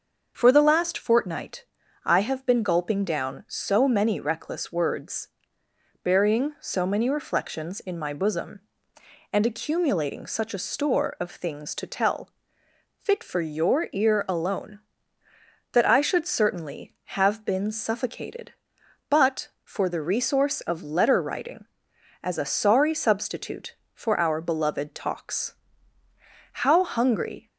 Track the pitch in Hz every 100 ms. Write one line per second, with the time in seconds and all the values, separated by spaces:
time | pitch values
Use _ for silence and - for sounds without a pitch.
0 | _ _ _ - 240 269 294 311 339 -
1 | - 233 180 151 117 - _ _ _ _
2 | - 175 214 262 - 240 208 175 175 196
3 | 185 151 131 135 - - - 208 269 220
4 | 220 180 147 160 - - - 170 165 -
5 | 147 - - _ _ _ _ _ _ _
6 | 180 185 208 220 285 294 - 190 180 202
7 | 240 294 - 156 - - 156 196 - 175
8 | 151 147 196 175 156 - _ _ _ _
9 | - - _ 208 226 - - 330 339 185
10 | 147 - - - 220 185 - - 294 196
11 | 147 - 175 - 175 147 151 - 170 -
12 | 226 - - _ _ _ _ _ _ _
13 | - 403 - 180 160 151 170 277 339 -
14 | 220 214 - 175 170 190 - 202 _ _
15 | _ _ _ _ _ _ _ 240 - 240
16 | 294 359 - - 214 180 156 - - _
17 | - - 196 214 - 190 208 214 - 233
18 | - - - - - _ _ _ _ _
19 | _ 302 269 269 - _ _ - 185 165
20 | 151 214 - 269 277 - - 165 147 160
21 | 233 220 147 - - - - _ _ _
22 | _ _ - 160 143 - 208 226 302 311
23 | - 208 - - - - - _ _ _
24 | - - 165 156 170 160 151 147 147 -
25 | 170 147 - - - _ _ _ _ _
26 | _ _ _ - _ - 254 339 359 -
27 | 262 202 - - _